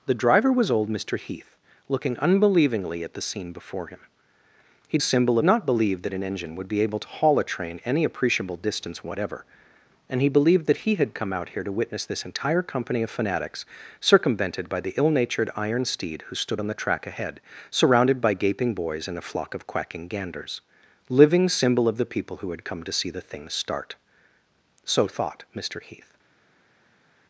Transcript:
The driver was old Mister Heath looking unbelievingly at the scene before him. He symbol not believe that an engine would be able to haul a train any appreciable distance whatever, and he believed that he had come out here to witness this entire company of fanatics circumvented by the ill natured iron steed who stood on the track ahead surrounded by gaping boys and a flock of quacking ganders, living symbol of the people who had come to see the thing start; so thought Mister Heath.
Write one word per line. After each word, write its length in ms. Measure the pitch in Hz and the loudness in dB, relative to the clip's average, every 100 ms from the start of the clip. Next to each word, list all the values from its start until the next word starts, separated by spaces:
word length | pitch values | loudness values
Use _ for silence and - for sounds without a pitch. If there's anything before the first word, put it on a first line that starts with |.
| - | 0
The 60 | |
driver 360 | 117 120 165 262 | 2 6 6 4
was 200 | 254 190 | 2 2
old 180 | 113 107 | 2 0
Mister 280 | 107 - 120 | -4 -4 -6
Heath 380 | - 85 - _ _ _ - | -6 -12 -12 _ _ _ -4
looking 300 | 135 127 123 | -2 -2 0
unbelievingly 840 | 151 196 208 180 147 113 90 85 | 2 4 4 4 4 2 -2 -6
at 120 | 82 | -6
the 60 | - | -8
scene 300 | - 104 87 | -8 -8 -8
before 360 | 82 - 98 85 | -10 -10 -10 -10
him. 120 | 92 - _ _ _ _ _ _ _ _ | -14 -20 _ _ _ _ _ _ _ _
He 100 | 156 | -2
symbol 400 | - 127 123 117 | 2 2 4 4
not 240 | 165 226 151 | 4 2 2
believe 380 | 120 107 90 | 2 2 0
that 100 | 95 | -4
an 80 | 95 | -6
engine 340 | 95 95 80 85 | -4 -6 -8 -10
would 120 | 95 | -4
be 120 | 104 | 0
able 200 | 107 104 | 0 -2
to 80 | - | -8
haul 320 | - 156 135 | 0 2 2
a 40 | |
train 360 | 98 - 85 85 | 0 -6 -8 -6
any 200 | 117 151 | -2 0
appreciable 520 | 147 - 123 - 95 85 | -2 0 0 0 -4 -4
distance 480 | 107 - - 82 | -4 -4 -10 -10
whatever, 400 | 85 87 104 - - - _ _ _ _ _ | -8 -6 -6 -8 -14 -20 _ _ _ _ _
and 140 | 127 | 0
he 60 | 139 | 4
believed 400 | 143 151 180 151 | 4 6 4 2
that 100 | 143 | 0
he 180 | 220 196 | 0 0
had 200 | 123 - | -2 -2
come 180 | 101 | -4
out 160 | 92 85 | -4 -6
here 140 | 104 | -6
to 80 | 95 | -4
witness 340 | 98 117 104 - | -4 -4 -6 -6
this 180 | 98 | -8
entire 380 | 90 - 139 170 | -8 -6 -2 -2
company 400 | 175 127 117 123 | -2 -6 -2 -2
of 80 | 113 | -2
fanatics 560 | - 107 87 76 - - - - - | -2 -2 -2 -4 -10 -16 -18 -20 -4
circumvented 720 | - 196 147 104 95 - 85 | 6 6 6 0 -2 -4 -6
by 100 | 92 | -4
the 140 | 92 - | -4 0
ill 140 | 151 | 2
natured 400 | 147 120 - 107 | 2 0 -2 -4
iron 300 | - 107 120 | -4 -4 -2
steed 380 | 127 - 87 76 - | -4 -6 -8 -8 -10
who 80 | - | -8
stood 260 | - 107 | -4 -4
on 80 | 104 | -4
the 80 | |
track 320 | 107 - 85 101 | -4 -2 -4 -4
ahead 340 | - 95 71 - - - | -8 -8 -10 -20 -20 -8
surrounded 500 | - 147 120 123 131 | 2 6 6 6 4
by 140 | 117 | 2
gaping 400 | 101 101 101 123 | 2 0 0 -2
boys 320 | 92 82 78 80 | -2 -4 -4 -6
and 100 | 87 | -8
a 60 | |
flock 320 | - 90 78 | -6 -8 -6
of 100 | - | -10
quacking 420 | - - 73 85 87 | -6 -6 -6 -10 -8
ganders, 540 | 104 92 73 67 - _ _ _ _ _ | -8 -6 -8 -10 -12 _ _ _ _ _
living 400 | 127 151 175 185 | 8 10 8 4
symbol 400 | - 127 123 113 | 4 4 4 2
of 80 | 110 | 0
the 80 | |
people 320 | 117 107 - 87 | -2 -4 -6 -8
who 140 | 95 | -8
had 140 | 82 | -8
come 180 | - 87 | -8 -8
to 100 | 82 | -6
see 160 | - 90 | -6 -6
the 120 | 87 | -8
thing 280 | - 73 76 | -12 -14 -8
start; 460 | - - 71 - - _ _ _ _ _ _ _ _ | -8 -6 -6 -8 -18 _ _ _ _ _ _ _ _
so 220 | - - 104 | -2 0 2
thought 380 | - 90 - - | 0 -6 -6 -14
Mister 240 | 104 - - | -10 -10 -10
Heath. 340 | - - _ _ _ _ _ _ _ _ _ _ _ _ | -14 -20 _ _ _ _ _ _ _ _ _ _ _ _